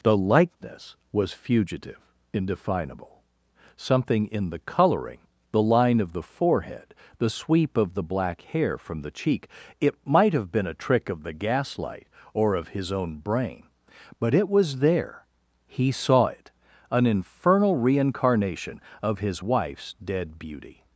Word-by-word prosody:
The 110 -2 +6
likeness 145 - +1 0.2
was 100 -4 0
fugitive, 110 - -3 0.2
indefinable; 90 - -5 0.6
something 125 -4 +1
in 105 -3 -4
the 85 - -8
coloring, - - +1 0.3
the 110 - +4
line 115 +2 +5
of 90 -6 -3
the 90 -2 -6
forehead, - - -2 0.2
the 115 - +1
sweep 160 +5 +1
of 105 -6 +1
the 100 - -2
black 90 0 -3
hair 160 -1 -2
from 80 -3 -10
the 75 - -10
cheek; - - -3 0.3
it 145 - +3
might 195 +9 +6
have 95 -5 -1
been - - -1
a - - -6
trick - - 0
of 75 - -6
the 85 -1 -8
gaslight 120 - -4 0.2
or 105 -3 +2
of 80 -1 -6
his 95 -1 -6
own 85 -5 -4
brain. 110 +10 -3 0.6
But 115 +3 0
it 190 +3 +4
was 185 -10 +2
there; 160 +4 +1 0.4
he 130 +1 0
saw 125 -1 +4
it, - - -14 0.4
an 125 0 +3
infernal 180 - +3
reincarnation 125 - +1 0.2
of 105 -2 -2
his 95 -3 -4
wife's 100 - -2
dead 90 -5 -5
beauty. 80 -2 -15
110 Hz, 150 wpm, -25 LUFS, 90-130 Hz, 0.6 s, The